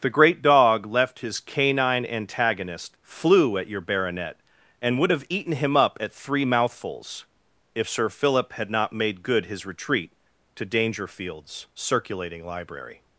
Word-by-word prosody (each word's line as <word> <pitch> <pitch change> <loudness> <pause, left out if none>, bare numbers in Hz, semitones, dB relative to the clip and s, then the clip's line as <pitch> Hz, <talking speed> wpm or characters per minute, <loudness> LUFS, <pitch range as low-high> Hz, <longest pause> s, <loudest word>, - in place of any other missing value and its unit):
The 135 - 0
great 155 +5 +6
dog 110 -8 +6
left 125 +3 +1
his 115 -5 -5
canine 130 -4 +1
antagonist 105 -5 -3
flew 95 - +3
at 95 - -6
your 105 -2 -6
baronet, 90 -1 -4 0.4
and 120 0 0
would 185 - +3
have 150 -6 0
eaten 175 -3 -2
him 145 0 -1
up 135 -2 +4
at 105 - -5
three 140 0 -2
mouthfuls, 120 -2 -2 0.5
if - - -3
Sir - - -1
Philip 135 -3 0
had 110 -3 -6
not 110 -1 0
made 105 -4 -3
good 85 - 0
his 100 -3 -9
retreat 95 -4 -3 0.4
to - - -7
Dangerfield's 100 -7 -4
circulating 85 -2 -4
library. 85 -1 -12
110 Hz, 150 wpm, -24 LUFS, 95-135 Hz, 0.5 s, great